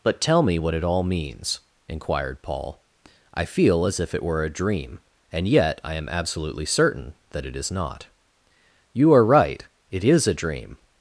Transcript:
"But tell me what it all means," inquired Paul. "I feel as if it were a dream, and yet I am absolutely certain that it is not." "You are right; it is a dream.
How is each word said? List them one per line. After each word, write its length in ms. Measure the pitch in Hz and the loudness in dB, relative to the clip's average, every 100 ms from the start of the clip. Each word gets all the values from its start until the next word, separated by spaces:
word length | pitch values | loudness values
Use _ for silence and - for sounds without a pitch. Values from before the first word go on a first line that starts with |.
"But 160 | 113 101 | -2 -2
tell 220 | - 165 | 2 4
me 160 | 131 82 | 4 2
what 180 | 80 | 0
it 120 | 80 | 0
all 180 | 87 90 | 0 0
means," 580 | 90 90 73 52 - - _ _ - | 0 -2 -4 -8 -8 -8 _ _ -12
inquired 520 | 80 - 76 67 67 | -10 -4 -4 -4 -8
Paul. 380 | - 69 65 - _ _ - _ _ | -8 -8 -8 -14 _ _ -20 _ _
"I 100 | - | -6
feel 400 | 82 - 147 85 | -4 2 4 4
as 140 | 92 92 | 2 -2
if 160 | 85 | -4
it 80 | - | -4
were 220 | 85 80 | -4 -2
a 60 | 78 | -4
dream, 500 | 73 95 95 67 - _ _ _ | -2 -2 -2 -6 -16 _ _ _
and 140 | 85 92 | -4 2
yet 320 | 143 78 - | 2 2 -2
I 120 | - | -8
am 140 | 80 73 | -8 -4
absolutely 560 | 87 85 82 78 - | -6 -4 -6 -6 -6
certain 500 | 78 - 156 69 62 - _ | -4 0 0 -2 -12 -18 _
that 160 | 78 67 | -10 -8
it 100 | 65 | -10
is 140 | - | -6
not." 360 | 95 82 - - _ _ _ _ _ _ _ _ | -6 -6 -8 -18 _ _ _ _ _ _ _ _
"You 200 | 117 156 | 2 6
are 120 | 139 | 8
right; 420 | 110 143 76 - - _ _ | 8 6 4 -4 -14 _ _
it 140 | 95 | 0
is 220 | 107 165 113 | 4 4 2
a 80 | |
dream. 420 | 80 82 67 52 57 _ _ | 0 -4 -6 -10 -20 _ _